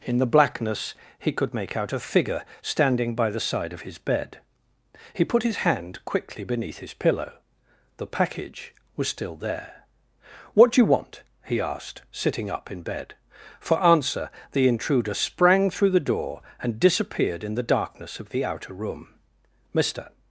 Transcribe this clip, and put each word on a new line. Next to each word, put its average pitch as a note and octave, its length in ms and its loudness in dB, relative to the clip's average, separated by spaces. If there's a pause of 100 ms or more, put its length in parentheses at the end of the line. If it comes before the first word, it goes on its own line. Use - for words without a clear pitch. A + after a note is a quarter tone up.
In A#2+ 140 -2
the B2+ 100 2
blackness A#2+ 680 2 (240)
he - 120 0
could C3 220 -2
make G#2+ 240 -4
out G#2 160 -2
a C3 60 -4
figure A#2 440 0 (180)
standing A#2+ 520 2
by A2+ 160 2
the G#2+ 100 -4
side F2 340 -4
of E2+ 80 -10
his F2+ 160 -12
bed. - 420 -4 (760)
He - 120 2
put A#3 180 0
his A3+ 140 0
hand F#2 480 -2
quickly - 380 -4
beneath G2+ 360 -4
his - 160 -12
pillow; G#2+ 380 0 (640)
the - 100 -6
package - 680 -4 (220)
was C#3 120 -2
still F2 280 -6
there. F2 480 -8 (720)
"What A3+ 160 8
do B3 100 6
you A3+ 40 8
want?" - 360 0 (240)
he A2+ 160 0
asked, D2 400 -8 (100)
sitting A2 380 -4
up - 220 -6
in F#2 100 -8
bed. E2 320 -8 (460)
For - 200 2
answer, D#3 520 4 (220)
the C3 140 4
intruder A#2 460 2
sprang F#3+ 560 2
through G3 220 2
the E3+ 160 2
door D#2 340 -2 (180)
and A2+ 200 -4
disappeared A#2+ 640 0
in G#2+ 120 -4
the A#2+ 140 -4
darkness G2 500 -2
of - 100 -12
the C3 140 -2
outer E2+ 300 -6
room. F#2 400 -8 (580)
Mister. - 400 -2 (200)